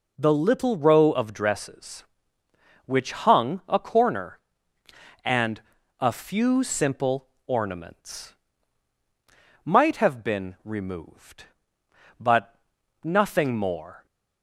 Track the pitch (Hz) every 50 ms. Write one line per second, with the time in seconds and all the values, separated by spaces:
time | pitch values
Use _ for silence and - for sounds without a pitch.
0 | _ _ _ - 135 151 151 147 156 208 254 254 - 254 233 160 139 156 156 156
1 | 156 156 - 131 117 107 104 - 107 104 104 - - - - - - - - -
2 | - _ _ _ _ _ _ _ _ _ _ _ _ _ _ _ _ - 131 131
3 | 127 - - - - 220 226 143 113 123 175 185 _ - - 196 - - - 226
4 | 247 226 139 98 92 82 - _ _ _ _ _ _ _ _ _ _ - - -
5 | - - _ _ _ 123 127 123 117 113 107 - _ _ _ _ _ _ _ _
6 | 131 123 113 - - - 190 208 233 254 254 262 254 - - - 156 139 131 _
7 | 139 131 131 135 _ _ _ _ _ - 131 117 107 98 92 87 82 87 85 _
8 | _ - - - - - _ _ _ _ _ _ _ _ _ _ _ _ _ _
9 | _ _ _ _ _ _ _ _ _ _ _ _ _ 147 185 247 294 320 302 -
10 | 226 185 135 120 101 120 107 98 95 92 92 _ _ 107 107 107 95 95 92 85
11 | 78 - _ _ - - - - - _ _ _ _ _ _ _ _ _ _ _
12 | _ - _ _ 113 120 117 117 101 _ _ _ _ _ _ _ _ _ _ _
13 | - 156 175 202 208 - - 180 156 131 120 110 101 95 87 80 78 87 - -
14 | _ _ _ _ _ _ _ _